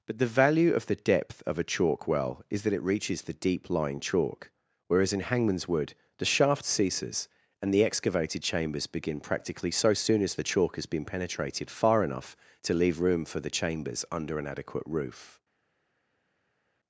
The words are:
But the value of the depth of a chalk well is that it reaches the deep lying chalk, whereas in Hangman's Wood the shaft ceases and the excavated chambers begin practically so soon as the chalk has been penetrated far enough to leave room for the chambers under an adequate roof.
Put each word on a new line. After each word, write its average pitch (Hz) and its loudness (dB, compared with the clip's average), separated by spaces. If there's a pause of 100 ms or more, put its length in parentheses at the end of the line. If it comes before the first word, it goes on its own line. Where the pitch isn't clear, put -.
But 110 -8
the 127 4
value 147 4
of - -2
the 104 0
depth - 0
of 80 -2
a 85 -2
chalk - 0
well 69 -2
is 101 -2
that 104 0
it 76 -2
reaches 95 -2
the 80 -10
deep - -2
lying 73 0
chalk, 73 -2 (380)
whereas 92 2
in 98 0
Hangman's 104 0
Wood 78 -2 (240)
the - -2
shaft 143 2
ceases - -2 (340)
and 98 2
the 101 8
excavated 87 0
chambers 78 -2
begin 78 -6
practically - -4
so 110 2
soon 104 2
as 92 -2
the 76 -4
chalk - 0
has 76 -8
been 76 -4
penetrated 82 -6
far 110 4
enough 65 -6 (260)
to 95 0
leave 85 2
room 87 2
for - -8
the 76 -6
chambers 78 -4
under 78 -6
an 73 -6
adequate 69 -8
roof. 71 -6 (1500)